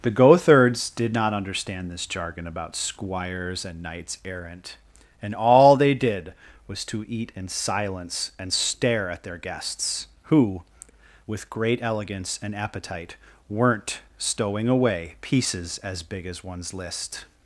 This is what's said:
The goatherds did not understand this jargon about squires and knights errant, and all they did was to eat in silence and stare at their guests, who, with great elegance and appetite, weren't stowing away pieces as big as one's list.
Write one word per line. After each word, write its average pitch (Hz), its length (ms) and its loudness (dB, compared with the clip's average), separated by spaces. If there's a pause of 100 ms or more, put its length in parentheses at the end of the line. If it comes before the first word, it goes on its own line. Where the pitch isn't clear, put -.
The 123 80 0
goatherds 131 840 8
did 117 180 -2
not 110 200 0
understand 95 580 -6
this 85 160 -10
jargon 85 400 -8
about 82 280 -10
squires 92 880 -6
and 85 180 -12
knights 85 420 -10
errant, 90 520 -14 (440)
and 104 140 -8
all 131 400 10
they 143 180 4
did 104 400 -2 (340)
was - 180 -10
to 110 220 -6
eat 113 280 -6
in 92 120 -8
silence 95 920 -4
and 92 120 -8
stare 110 600 0
at 85 120 -10
their 87 140 -10
guests, - 720 -8 (160)
who, 104 400 2 (640)
with 107 240 -8
great 113 320 0
elegance 101 580 -6
and 104 140 -8
appetite, 95 600 -10 (320)
weren't 110 520 0 (180)
stowing 107 500 -2
away 117 540 0
pieces 92 600 -2
as 95 180 -8
big 87 240 -10
as 90 180 -10
one's 90 300 -10
list. - 520 -10 (200)